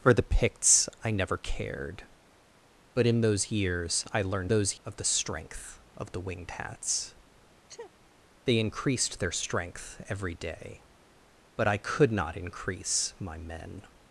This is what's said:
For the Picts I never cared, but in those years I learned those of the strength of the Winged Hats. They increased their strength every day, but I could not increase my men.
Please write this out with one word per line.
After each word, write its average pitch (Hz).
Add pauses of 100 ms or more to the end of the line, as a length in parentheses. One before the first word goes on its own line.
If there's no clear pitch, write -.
For 123
the 120
Picts - (140)
I 113
never 95
cared, - (920)
but 120
in 117
those 107
years 90
I 110
learned 95
those 107
of 110
the 101
strength - (160)
of -
the 92
Winged 90
Hats. - (1300)
They 120
increased 113
their 87
strength -
every 98
day, - (760)
but 110
I 104
could 135
not 90
increase -
my 82
men. 85 (280)